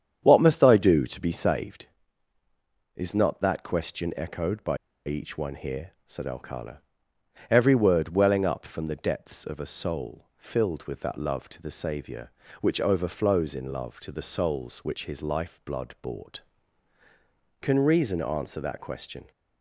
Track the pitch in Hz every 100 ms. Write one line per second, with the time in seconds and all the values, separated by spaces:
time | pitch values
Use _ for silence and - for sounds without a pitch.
0 | _ _ 143 143 160 - 135 107 98 80
1 | 62 - 87 85 95 67 - - - _
2 | _ _ _ _ _ _ _ _ _ -
3 | 87 104 92 - 95 85 - 87 - -
4 | 85 - 80 - 85 107 - 69 _ _
5 | 71 73 - - 71 69 69 65 90 _
6 | _ - 67 64 - 64 57 71 _ _
7 | _ _ _ - - 117 120 131 101 87
8 | 78 87 98 101 95 - - - 80 76
9 | - 76 - - - 73 71 - 90 80
10 | 60 - _ _ - 117 104 78 - 69
11 | - - 73 69 - - 78 - 82 73
12 | - 60 62 _ - - 101 - 98 95
13 | 87 - 104 95 78 69 65 67 62 -
14 | - 76 - - 85 71 62 - - 69
15 | - 71 78 76 85 _ - 69 62 -
16 | 64 52 - - _ _ _ _ _ _
17 | _ _ _ _ _ _ - 135 139 165
18 | 120 87 67 78 65 - 69 - - 65
19 | - 71 64 _ _ _